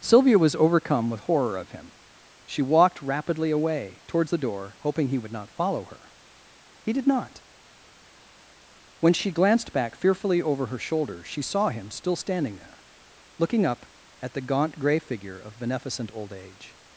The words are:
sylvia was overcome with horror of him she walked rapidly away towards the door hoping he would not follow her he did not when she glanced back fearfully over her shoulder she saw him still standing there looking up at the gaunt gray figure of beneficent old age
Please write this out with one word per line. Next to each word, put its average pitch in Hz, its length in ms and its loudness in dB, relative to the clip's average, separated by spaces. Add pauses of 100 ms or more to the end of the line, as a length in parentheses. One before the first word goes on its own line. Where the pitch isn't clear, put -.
sylvia 247 360 8
was 156 160 4
overcome 151 560 2
with 110 100 -8
horror 131 340 0
of 90 160 -8
him 85 200 -16 (520)
she - 200 -4
walked 160 400 4
rapidly 151 480 -2
away 151 560 -2
towards 165 240 0
the 170 80 0
door 101 420 -6
hoping 147 280 0
he 131 100 0
would 110 120 -8
not 107 200 -10
follow 165 340 -2
her - 280 -18 (680)
he 220 120 -2
did 254 120 -2
not 269 360 -2 (1600)
when 165 120 6
she 190 180 0
glanced 196 440 2
back 120 200 -2
fearfully 185 460 0
over 139 280 -2
her 117 100 -6
shoulder 113 440 -4
she - 200 -8
saw 202 260 -2
him 107 220 -8
still 175 260 -4
standing 156 440 -4
there - 260 -20 (560)
looking 185 260 2
up 120 220 -2 (340)
at 127 120 -8
the 135 80 -4
gaunt 139 360 0
gray 147 220 2
figure 98 380 -8
of 107 200 -16
beneficent 123 560 -6
old 104 180 -10
age 95 460 -18 (200)